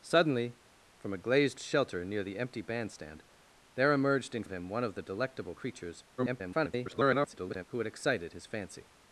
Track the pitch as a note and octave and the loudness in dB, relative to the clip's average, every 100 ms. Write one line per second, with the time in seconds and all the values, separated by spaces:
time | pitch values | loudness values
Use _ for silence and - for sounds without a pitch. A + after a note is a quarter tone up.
0 | - E3 D#3+ B2+ A#2+ A#2+ - - - - | 6 6 6 2 0 -6 -20 -20 -20 -10
1 | G#2 G2 A2 C3+ C#3 - - D3 B2+ F2+ | -6 -4 4 4 4 0 0 2 2 -2
2 | F2+ G#2 G2 G2 B2 A2+ F#2+ A#2 G#2+ - | -2 -2 -2 -4 -4 -6 -4 -4 -4 -8
3 | D#2 D#2+ - - - - _ - C#3 C#3 | -14 -14 -20 -20 -20 -20 _ 2 4 6
4 | C#3 C#3 - A#2 G2 F#2+ F2+ A2 A#2+ G2 | 6 4 2 -6 -4 -6 -4 -2 -2 -4
5 | E2+ G2 C3 - F2+ E2 C3 - F2 E2 | -6 -4 -4 -4 -10 -6 -8 -6 -10 -12
6 | - - B2+ B2+ F#2 A#2+ D3+ B2 B2 - | -14 -2 -2 0 -2 0 0 -2 -4 2
7 | C3+ C3 C#3+ - F#2 F#2 F2 B2 A2 - | 4 4 2 -2 -6 -6 -6 -4 -4 -2
8 | D3 A2+ E2+ F2 - A2 F#2 - - _ | 0 0 -4 -12 -8 -8 -8 -12 -18 _
9 | _ | _